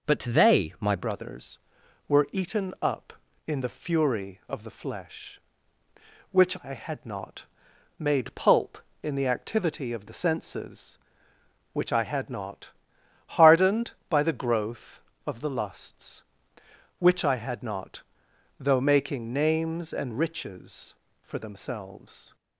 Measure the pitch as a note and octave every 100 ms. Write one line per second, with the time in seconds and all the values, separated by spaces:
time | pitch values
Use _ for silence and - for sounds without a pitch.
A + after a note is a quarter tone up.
0 | - D3 B2 A#2+ A3 D3 D#2+ - G#2 G2
1 | A2+ G2+ - A#2 - - _ _ _ _
2 | _ C#3+ C#3+ F#3+ F3+ G#3+ F#3+ - D3 A2+
3 | - - _ _ - C#3+ B2 - - E3
4 | D3+ A2 G2 F#2 - G#2+ A2 - D3 G#2
5 | F2 - - - _ _ _ _ _ -
6 | - - _ F#3 F3+ - C3 C3+ - D3
7 | A#2 G2+ G2+ - - _ _ _ _ _
8 | D3 C#3+ B2 - - D3 - - _ _
9 | D#3 C#3 C3+ B2 - A3 E3+ - B2+ A#2
10 | G2+ - E3+ D#3+ - - A2 G#2+ - -
11 | _ _ _ _ _ _ _ D3 - A#2+
12 | G#2+ C#3 B2 A2+ G2 - - _ _ _
13 | _ _ _ - D#3+ E3 F#3+ A3 A#3 -
14 | _ D3+ D3 B2 B2 A2+ G#2+ A#2+ - -
15 | _ _ - A2+ D3 B2+ G2+ - - -
16 | - - _ _ _ - - - _ _
17 | F3 F3+ D#3 B2+ A#2 A#2 A#2+ G2 - -
18 | _ _ _ _ _ _ C#3 C3 C#3 C#3+
19 | C#3 C3 A2+ C3 D#3 D#3+ E3 E3 E3 -
20 | C#3 A#2 D#3+ - G#2+ F#2 G#2+ - - -
21 | _ _ _ B2+ G#2+ G2+ - A2+ F#2+ G2+
22 | F2+ - - _ _